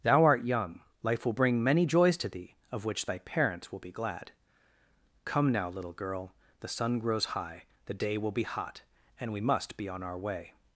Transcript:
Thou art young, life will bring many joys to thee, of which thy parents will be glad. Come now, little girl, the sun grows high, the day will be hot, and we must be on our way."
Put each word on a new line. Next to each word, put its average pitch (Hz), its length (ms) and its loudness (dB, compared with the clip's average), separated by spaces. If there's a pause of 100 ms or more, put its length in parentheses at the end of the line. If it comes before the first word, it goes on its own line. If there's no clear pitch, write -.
Thou 135 200 6
art 143 220 6
young, 110 360 -2 (220)
life 113 220 0
will 120 80 2
bring 123 300 4
many 151 220 4
joys 170 320 4
to 101 120 -4
thee, 90 260 -12 (160)
of 107 140 -6
which 107 200 -2
thy 101 140 -4
parents 117 520 -2
will 95 80 -8
be 90 120 -12
glad. 104 400 -6 (960)
Come 143 260 2
now, 98 180 0
little 90 240 -8
girl, 95 400 -6 (280)
the 104 60 -10
sun 120 320 -2
grows 110 260 0
high, 85 380 -8 (220)
the - 80 -6
day 104 240 -2
will 104 140 -2
be 113 120 0
hot, - 380 -6 (380)
and 117 120 -6
we 104 100 -4
must 123 360 -2
be 104 100 -6
on 92 140 -8
our 90 160 -6
way." 92 360 -6 (220)